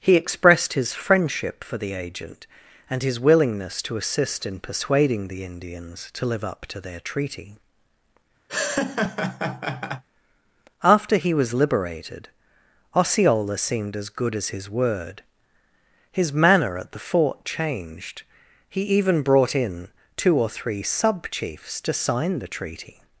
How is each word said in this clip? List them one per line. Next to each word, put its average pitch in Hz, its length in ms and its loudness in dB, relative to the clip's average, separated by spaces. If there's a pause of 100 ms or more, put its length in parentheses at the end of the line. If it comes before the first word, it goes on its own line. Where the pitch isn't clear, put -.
He 185 140 6
expressed - 580 4
his 127 220 -2
friendship - 680 0
for - 140 -8
the 101 160 -6
agent - 540 -10 (420)
and 131 140 -4
his 123 160 -2
willingness 123 640 4
to 117 160 -6
assist - 480 -4
in 95 140 -6
persuading 127 680 0
the 95 160 -8
Indians 87 720 -12
to - 120 -6
live 113 180 -2
up - 240 -8
to - 120 -10
their 90 220 -12
treaty. 104 580 -8 (3250)
After 208 320 6
he 170 180 0
was 127 200 2
liberated 98 760 -2 (680)
Osceola 117 640 2
seemed 104 380 -4
as 104 140 -8
good 117 260 -4
as 104 140 -6
his 98 200 -10
word. 104 520 -2 (880)
His 165 220 0
manner 151 440 4
at 95 140 -8
the - 80 -14
Fort - 460 0
changed. 92 800 -6 (440)
He - 140 -4
even 196 400 4
brought 135 340 6
in 92 320 -2 (300)
two 170 200 4
or 113 120 2
three 104 340 -6
sub - 460 0
chiefs - 520 -8
to 156 120 -2
sign 143 460 -2
the 98 100 -8
treaty. - 520 -10 (180)